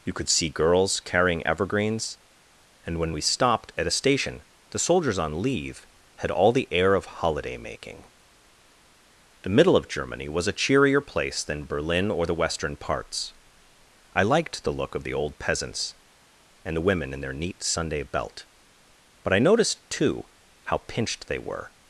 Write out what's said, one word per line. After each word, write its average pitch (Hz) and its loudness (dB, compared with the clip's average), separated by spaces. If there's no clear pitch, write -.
You 92 -4
could - -6
see 82 2
girls 87 4
carrying 90 2
evergreens, 104 -2
and 85 -4
when 82 -2
we 78 -4
stopped - 0
at 82 0
a - 0
station 127 0
the - -6
soldiers 151 2
on 80 -2
leave 82 -4
had - -4
all 104 6
the 127 0
air 98 4
of - -2
holiday 73 -2
making. - -14
The 92 -6
middle 131 6
of 78 2
Germany 65 -8
was 87 0
a 98 -2
cheerier 139 4
place 69 -4
than 76 -6
Berlin 82 0
or 82 0
the 85 -2
western 78 -2
parts. - -6
I 95 2
liked 147 0
the 76 0
look 69 -6
of 71 -6
the 65 -6
old 73 -4
peasants, - -4
and 82 -4
the 82 0
women 78 0
in 69 -8
their 67 -8
neat 82 -6
Sunday 78 -4
belt, - -6
but 92 2
I 95 6
noticed, 196 4
too, 78 0
how 80 0
pinched - -6
they 67 -4
were. - -10